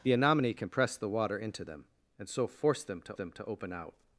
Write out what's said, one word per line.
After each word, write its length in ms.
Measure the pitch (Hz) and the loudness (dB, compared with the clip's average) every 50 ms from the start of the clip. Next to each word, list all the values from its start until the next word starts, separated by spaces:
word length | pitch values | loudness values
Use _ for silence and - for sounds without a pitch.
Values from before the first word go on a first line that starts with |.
| _ | _
The 100 | 131 123 | 4 4
Anemone 400 | 120 135 147 156 151 131 120 110 | 6 6 6 6 6 4 2 0
can 160 | - 107 92 | -2 -6 -2
press 280 | - 131 131 117 - | 2 2 2 2 0
the 120 | - 113 101 | -4 -4 -2
water 280 | 101 113 110 101 101 | 0 0 0 0 0
into 260 | 101 110 110 101 - | -4 -4 -6 -8 -8
them, 220 | 87 78 78 73 - _ _ _ _ _ _ - | -10 -10 -12 -14 -16 _ _ _ _ _ _ -14
and 100 | 104 - | -12 -6
so 180 | - 135 120 | -2 -2 -2
force 380 | 110 - - - 151 139 - - | -2 -2 2 2 2 2 2 -2
them 180 | - 95 85 | -8 -8 -8
to 120 | - - 101 | -8 -12 -8
them 180 | - 98 85 | -8 -8 -8
to 120 | - - - | -8 -12 -8
open 260 | 101 104 - - 90 | -8 -6 -6 -6 -8
out. 280 | 90 87 82 73 _ _ _ _ _ | -8 -8 -8 -12 _ _ _ _ _